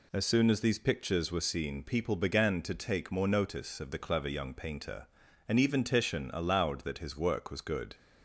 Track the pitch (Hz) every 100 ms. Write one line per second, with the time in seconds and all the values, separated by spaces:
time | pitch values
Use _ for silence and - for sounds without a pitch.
0 | _ 101 - 117 113 104 117 104 139 -
1 | - 90 80 85 - 87 76 69 - 120
2 | 113 95 95 107 110 90 82 90 - 95
3 | - 92 98 104 98 69 - - 69 76
4 | - 80 71 71 67 64 82 71 - 50
5 | - _ - _ - 113 131 139 120 123
6 | 113 82 65 - 85 95 80 69 71 67
7 | 80 69 87 78 - 69 - 73 57 -
8 | _ _